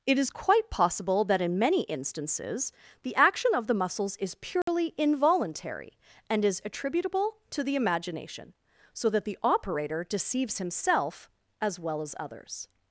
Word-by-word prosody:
It 270 0 +5
is 275 -2 +2
quite 440 +3 +3
possible 190 +2 +2
that 195 -3 +2
in 175 +1 0
many 340 - +3
instances 150 - -3 0.3
the - - -6
action - - +6
of 225 - -1
the 245 - +2
muscles 200 +1 -2
is 195 -2 -3
purely 345 -2 -2
involuntary, 300 +3 +1 0.4
and 215 -1 0
is 200 -3 +3
attributable 375 - -2 0.2
to 285 - -2
the 275 +1 -2
imagination, 175 - -3 0.4
so 225 - 0
that 215 -1 0
the 205 -2 -6
operator 155 -2 0
deceives 220 +6 +1
himself 190 - +1 0.3
as 205 -4 -2
well 160 -2 -4
as 150 -2 -5
others. - - -9
215 Hz, 150 wpm, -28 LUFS, 180-295 Hz, 0.4 s, action